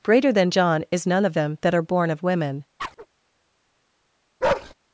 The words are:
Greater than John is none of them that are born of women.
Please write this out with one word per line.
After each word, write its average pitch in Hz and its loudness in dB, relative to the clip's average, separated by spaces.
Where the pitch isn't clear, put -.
Greater 254 4
than 185 2
John 170 2
is 175 -4
none 185 0
of 165 -2
them 151 -4
that 175 0
are 170 0
born 175 -2
of 156 -6
women. 151 -4